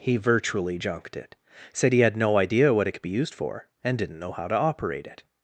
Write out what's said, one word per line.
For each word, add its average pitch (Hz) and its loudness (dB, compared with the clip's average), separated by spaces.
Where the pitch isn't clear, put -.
"He 123 0
virtually 104 0
junked 85 -8
it. - -16
Said 127 2
he 123 6
had 110 4
no 107 2
idea 110 4
what 101 2
it 95 -4
could - -16
be 87 -8
used 120 -4
for, - -8
and 123 -2
didn't 80 -6
know 90 -8
how 87 -8
to 104 0
operate 104 -2
it." - -18